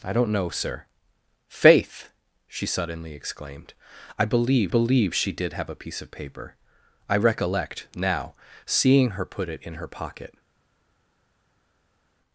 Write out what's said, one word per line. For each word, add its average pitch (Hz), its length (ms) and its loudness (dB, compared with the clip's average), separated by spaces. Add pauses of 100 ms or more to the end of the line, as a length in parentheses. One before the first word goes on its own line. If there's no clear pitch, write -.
"I 98 100 -4
don't 113 180 2
know, 98 180 2
sir. 71 360 -6 (600)
Faith!" - 600 4 (380)
she - 180 -6
suddenly 82 480 -6
exclaimed, 71 600 -12 (440)
"I 107 80 0
believe 120 480 2
believe 117 500 2
she - 180 -2
did 85 220 -4
have 87 160 -6
a 78 60 -8
piece - 260 -10
of - 80 -16
paper. - 460 -12 (520)
I 101 80 0
recollect, 98 800 0
now, 90 380 -2 (320)
seeing 131 460 4
her 95 140 -4
put 92 220 -6
it 80 140 -8
in 82 120 -10
her 78 140 -8
pocket." - 460 -10 (2000)